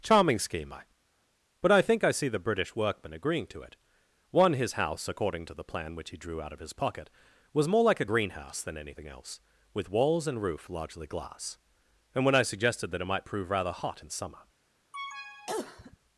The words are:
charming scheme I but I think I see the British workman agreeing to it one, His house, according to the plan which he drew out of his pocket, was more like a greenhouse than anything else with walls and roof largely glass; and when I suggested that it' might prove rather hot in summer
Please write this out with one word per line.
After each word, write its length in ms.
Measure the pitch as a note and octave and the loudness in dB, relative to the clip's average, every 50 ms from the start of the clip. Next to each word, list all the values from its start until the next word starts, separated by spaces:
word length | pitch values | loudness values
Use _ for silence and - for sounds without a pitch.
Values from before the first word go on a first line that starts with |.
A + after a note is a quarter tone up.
charming 380 | - - A3 G#3 F#3+ D#3+ A#2+ G2+ | 4 6 6 8 8 6 4 2
scheme 340 | - - - E2 D2 C#2 C2+ | 0 -4 -4 -6 -6 -8 -12
I 100 | C2+ - _ _ _ _ _ _ _ _ _ _ _ _ _ _ _ | -16 -16 _ _ _ _ _ _ _ _ _ _ _ _ _ _ _
but 100 | - F3+ | 4 6
I 120 | G3+ F#3+ E3+ | 6 6 6
think 200 | - A3+ A3 - | 6 2 4 4
I 60 | D#3+ | 2
see 180 | C3 - D3+ | 2 2 0
the 120 | C3 G#2+ G2 | 0 0 0
British 360 | F2 A2+ G#2+ F#2 F2 - - | 0 0 0 0 0 -2 0
workman 380 | A#2 G#2+ G#2 F#2+ _ - D#2+ D#2 | 0 0 0 0 _ -10 -14 -14
agreeing 320 | D#2+ - D3 E3+ D3+ G#2 | -4 -2 -2 -2 -2 -4
to 140 | - - E2 | -6 -12 -16
it 140 | B1 - - _ _ _ _ _ _ _ _ _ _ _ | -16 -16 -20 _ _ _ _ _ _ _ _ _ _ _
one, 220 | - D#3+ F#3 F#3 D3+ | 6 6 6 8 6
His 200 | B2+ B2+ G#2 - | 2 0 -2 0
house, 360 | - F#2 D2+ D#2+ - - - | 0 0 0 0 -4 -6 -8
according 360 | F2+ - F#2 F2+ E2+ E2+ E2 | -2 0 0 0 0 -4 -8
to 60 | - E2 | -10 -12
the 100 | D#2+ - | -14 -12
plan 320 | - - F2+ D#2+ D#2+ E2 | -8 -8 -6 -6 -6 -8
which 160 | E2 D#2 - | -10 -10 -12
he 60 | - | -14
drew 240 | D#2 - E2+ E2 D#2+ | -12 -10 -8 -8 -6
out 120 | D2+ D2+ - | -8 -8 -12
of 60 | - | -12
his 120 | D#2+ D#2 | -14 -14
pocket, 380 | - - C#3 A#2+ - - D#2 - _ _ _ _ _ _ _ _ _ | -6 -4 -4 -4 -4 -6 -16 -16 _ _ _ _ _ _ _ _ _
was 140 | D3 D3 | 0 2
more 160 | D#3+ G3+ A3+ A#3 | 4 4 4 6
like 160 | A3+ F#3+ - | 4 4 2
a 60 | C3+ | 0
greenhouse 580 | G2 G#2+ A#2 G#2+ F#2 - D#2+ C#2+ C2+ - - | 0 2 0 0 0 -4 -10 -14 -10 -10 -8
than 160 | - F2 D#2 | -8 -8 -8
anything 300 | D#2 D2 D2 C#2+ - D2+ | -8 -10 -12 -12 -12 -14
else 340 | D2+ C2+ B1+ - - - - _ _ _ _ _ _ _ | -14 -14 -14 -16 -16 -18 -18 _ _ _ _ _ _ _
with 160 | G#2+ F2+ F2+ | -8 -6 -2
walls 380 | F#2 A2 C3 D3 E3 E3+ C#3+ | 2 2 4 4 2 0 0
and 140 | D3+ B2+ A2+ | -2 -4 -2
roof 280 | G#2 F#2 D#2 - - - | -2 -2 -4 -4 -8 -10
largely 380 | F2 E2 D#2+ - - E2 D#2 | -8 -8 -8 -8 -10 -12 -10
glass; 500 | - - E2+ C2+ - - - - - - _ _ _ _ _ _ _ _ _ _ _ _ | -8 -6 -8 -8 -8 -12 -12 -12 -12 -12 _ _ _ _ _ _ _ _ _ _ _ _
and 100 | C3+ C3 | 2 4
when 100 | C3+ C3+ | 6 6
I 80 | C3 A#2 | 6 4
suggested 480 | - - G2 A2+ A#2+ A2+ - - F2 | 2 0 2 2 2 2 0 -6 -4
that 100 | F2+ F2+ | -4 -4
it' 60 | F2+ F#2 F#2+ | -2 0 -2
might 100 | F#2 - | -2 -2
prove 240 | - - G2+ F#2 E2+ | -4 -4 -4 -2 0
rather 220 | G2 F#2+ F#2 F2+ F#2 | 0 2 2 0 -2
hot 320 | - - B2+ - - - | -4 -6 -6 -6 -8 -12
in 80 | D#2 | -12
summer 320 | - - G2+ F2 - - - _ _ _ _ _ _ _ _ _ - - - - - - - - - G5+ G#5 - - G#4 - - - - - - - _ _ _ _ | -8 -8 -8 -10 -10 -16 -20 _ _ _ _ _ _ _ _ _ -10 -10 -10 -8 -10 -14 -16 -16 -18 -16 -10 -6 -6 -6 -6 -8 -16 -20 -20 -20 -20 _ _ _ _